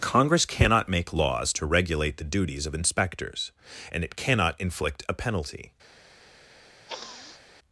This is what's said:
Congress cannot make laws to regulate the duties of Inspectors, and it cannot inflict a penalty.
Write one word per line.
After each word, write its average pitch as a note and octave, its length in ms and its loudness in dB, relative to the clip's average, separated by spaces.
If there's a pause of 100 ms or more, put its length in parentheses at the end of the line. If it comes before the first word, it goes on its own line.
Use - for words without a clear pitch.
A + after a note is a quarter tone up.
Congress D3 460 4
cannot A2 420 4
make F2 240 0
laws C2 400 2
to - 120 -2
regulate D2+ 520 2
the - 60 -10
duties D2+ 420 -2
of D2+ 80 -6
Inspectors, - 760 -4 (400)
and E2 140 -4
it - 100 -12
cannot G2+ 440 2
inflict D#2+ 500 -4
a - 40 -2
penalty. - 600 -6 (2000)